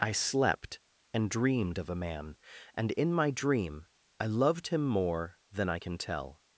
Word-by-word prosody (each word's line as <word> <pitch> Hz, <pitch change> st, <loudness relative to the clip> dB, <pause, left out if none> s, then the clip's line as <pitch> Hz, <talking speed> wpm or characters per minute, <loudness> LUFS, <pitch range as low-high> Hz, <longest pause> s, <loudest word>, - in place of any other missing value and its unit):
I 105 Hz, +1 st, +1 dB
slept 135 Hz, +5 st, +2 dB, 0.3 s
and 110 Hz, -2 st, +1 dB
dreamed 115 Hz, -5 st, +2 dB
of -, -, -5 dB
a 90 Hz, 0 st, -4 dB
man, 75 Hz, -3 st, -7 dB, 0.4 s
and 110 Hz, 0 st, -1 dB
in 165 Hz, +4 st, +2 dB
my 155 Hz, -3 st, +4 dB
dream 115 Hz, -, 0 dB, 0.3 s
I 110 Hz, -, 0 dB
loved 135 Hz, +10 st, +3 dB
him 160 Hz, -4 st, +1 dB
more 90 Hz, -6 st, 0 dB
than 100 Hz, -2 st, -1 dB
I 85 Hz, -, 0 dB
can 85 Hz, 0 st, -7 dB
tell. -, -, -6 dB
110 Hz, 175 wpm, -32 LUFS, 85-135 Hz, 0.4 s, my